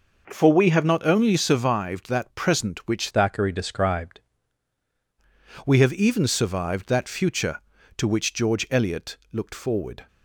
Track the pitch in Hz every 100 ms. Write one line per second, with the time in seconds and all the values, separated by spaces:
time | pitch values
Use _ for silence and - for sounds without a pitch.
0 | _ _ - - 160 156 202 160 156 165
1 | 151 202 233 175 - 135 127 113 92 95
2 | - 123 - - - 165 104 85 - 113
3 | - 110 98 - 98 92 - - 95 87
4 | 85 _ _ _ _ _ _ _ _ _
5 | _ _ _ _ _ - - 135 131 175
6 | 214 240 139 - 101 92 87 95 - 123
7 | - - 180 - 92 76 _ _ _ -
8 | 113 110 - - 113 113 - 127 101 80
9 | - - _ 110 - - 131 110 65 60
10 | - _